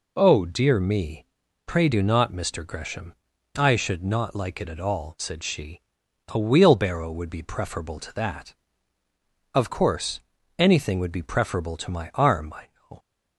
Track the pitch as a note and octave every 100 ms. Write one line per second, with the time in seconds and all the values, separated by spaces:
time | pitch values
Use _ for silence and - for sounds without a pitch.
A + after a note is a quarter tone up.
0 | _ - G3 B2 E2+ E2+ C#3 A2+ F2+ G#2
1 | D#2+ D#2 _ _ _ _ - E3+ E3 G#2+
2 | G2 A#2 A2+ F#2 E2+ - D#2+ F2 - -
3 | F2 _ _ _ _ - C#3+ A2+ - F2
4 | F#2+ A2+ A2 G2+ F#2+ - E2+ E2 F#2+ F#2
5 | D#2 - - E2 - - D#2 D#2+ _ _
6 | _ _ - A#2 G#2+ C#3+ F#3+ A2+ G2 E2+
7 | E2 E2 E2+ E2+ D#2+ - G2+ - D#2+ D#2+
8 | - - A2 D2+ - _ _ _ _ _
9 | _ _ _ _ _ C3+ A#2 - E3+ D#2+
10 | - - _ _ _ - F#3 F3 - F#2
11 | F2+ F2 E2 - - F#2 E2+ E2 - F2
12 | E2 - C#3 F2 D#2 - - _ _ -
13 | _ _ _